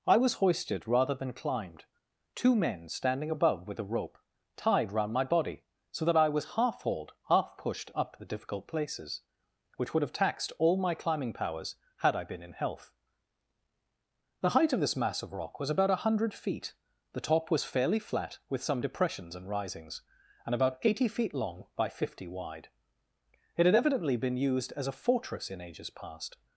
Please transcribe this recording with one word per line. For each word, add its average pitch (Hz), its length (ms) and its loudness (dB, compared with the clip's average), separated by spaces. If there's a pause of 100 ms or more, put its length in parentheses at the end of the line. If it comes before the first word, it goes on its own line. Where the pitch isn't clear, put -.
I 190 100 8
was 247 180 4
hoisted 160 520 0
rather 127 260 4
than 131 200 -4
climbed, 98 520 -4 (480)
two 254 220 2
men 101 320 0
standing 135 420 -2
above 139 380 2
with 101 120 -4
a 104 40 -4
rope, 98 340 -4 (380)
tied 139 380 2
round 107 180 0
my 131 140 0
body, 131 380 0 (280)
so - 140 -2
that 160 100 4
I 156 140 6
was 147 260 -2
half 233 280 0
hauled, 85 280 -2 (160)
half 175 300 2
pushed - 360 -4
up - 240 -4
the 104 80 -12
difficult 104 400 -6
places, - 560 -6 (540)
which - 180 -4
would 160 80 4
have 135 120 -4
taxed - 440 -2
all 170 200 4
my 180 160 0
climbing 147 400 -2
powers 82 420 -4 (220)
had 139 180 2
I 90 80 -2
been 87 180 -8
in 87 120 -14
health. - 400 -6 (1500)
"The 180 160 2
height 320 160 6
of 220 80 2
this 143 160 0
mass 117 260 -2
of 92 120 -10
rock 90 260 -6
was 139 100 -4
about 190 200 2
a 190 120 0
hundred 220 320 0
feet; - 400 -6 (380)
the 127 80 -6
top 160 320 2
was 156 140 2
fairly 151 340 2
flat, - 380 -4 (100)
with 127 160 -2
some 127 180 0
depressions 113 540 -2
and 92 140 -10
risings, 95 540 -6 (440)
and 120 80 0
about 131 280 2
eighty 214 260 2
feet 233 260 -4
long 95 400 -4
by 110 140 0
fifty - 400 -6
wide. 85 400 -8 (880)
It 170 100 6
had 180 80 8
evidently 233 420 4
been 127 200 0
used 131 400 0
as 135 100 -4
a 135 60 -4
fortress - 580 -2
in 92 100 -8
ages 87 300 -10
past. - 460 -12 (200)